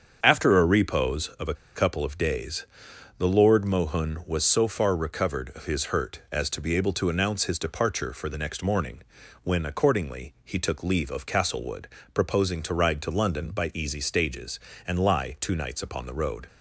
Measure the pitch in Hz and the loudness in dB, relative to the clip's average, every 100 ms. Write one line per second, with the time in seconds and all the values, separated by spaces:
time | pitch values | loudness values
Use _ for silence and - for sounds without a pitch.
0 | _ _ 123 147 143 92 85 104 95 78 | _ _ 4 6 6 6 8 6 4 0
1 | 64 73 - - 76 73 - - 92 78 | 0 -2 -6 -6 -6 -6 -10 0 0 0
2 | 71 71 82 65 60 - - - - - | -4 -2 -2 -2 -6 -10 -12 -20 -20 -20
3 | - _ 92 101 107 110 101 92 82 82 | -20 _ 2 8 8 8 4 0 2 0
4 | 80 80 80 80 - 113 113 - 104 87 | -2 -6 -4 -2 2 2 0 2 2 2
5 | 78 - 92 71 67 - - 76 - 85 | -2 -2 -2 -2 -8 -10 -6 -4 -2 -2
6 | 64 - - 73 73 - 78 87 98 90 | -4 -10 -8 -6 -4 -4 -2 0 0 0
7 | 92 85 101 104 - 85 - - 113 - | -2 0 0 0 -4 -2 -6 -2 -2 -2
8 | 62 - 78 76 - - 90 104 65 57 | -8 -6 -8 -6 -6 -4 0 0 -2 -10
9 | - - - - - 90 78 - 147 113 | -20 -20 -20 -10 -2 -2 -2 2 2 2
10 | 73 64 64 _ - - - 76 87 95 | -2 -8 -12 _ -8 -4 -2 -4 -2 -2
11 | 69 67 - 98 90 60 60 50 - - | -2 -8 -2 -2 -2 -4 -6 -10 -12 -20
12 | - - 92 101 92 85 78 85 85 76 | -4 -2 2 2 2 -2 -2 2 2 2
13 | 82 87 104 76 - 95 85 82 76 71 | -2 0 0 0 -4 -4 -4 -4 -6 -6
14 | - 90 80 64 62 - - - - 90 | -2 0 0 -4 -12 -14 -16 -14 -4 2
15 | 98 80 64 64 - 82 65 - - - | 2 2 -2 -8 -4 -4 -4 -8 -8 -8
16 | 62 67 73 57 - - | -6 -4 -4 -4 -14 -20